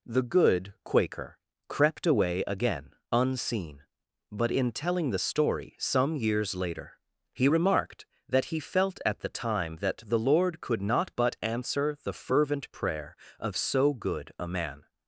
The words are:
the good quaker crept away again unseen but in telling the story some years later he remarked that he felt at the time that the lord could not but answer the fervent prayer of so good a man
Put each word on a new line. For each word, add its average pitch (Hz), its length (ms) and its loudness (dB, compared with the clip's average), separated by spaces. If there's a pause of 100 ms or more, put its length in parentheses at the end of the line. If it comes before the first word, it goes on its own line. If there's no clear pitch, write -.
the 120 180 0
good 113 500 2 (100)
quaker - 560 0 (300)
crept - 380 2
away 95 400 4
again 95 480 -4 (160)
unseen 117 720 -2 (480)
but 110 200 -2
in 127 200 0
telling 165 400 -2
the 95 80 0
story 101 580 0
some 139 380 0
years 107 400 0
later 85 440 -6 (340)
he 127 140 2
remarked 160 600 2 (240)
that 131 160 2
he 160 140 -4
felt 190 460 -2
at 104 160 0
the 92 80 -4
time 90 480 -2
that 92 280 -2
the 110 140 2
lord 160 420 2
could 110 200 -2
not 120 340 0
but 120 260 0
answer 131 640 -2
the 98 100 -4
fervent 143 580 0
prayer 78 460 -4 (240)
of 104 160 -4
so 139 360 2
good 90 460 -4
a 87 80 -2
man 78 380 -4 (220)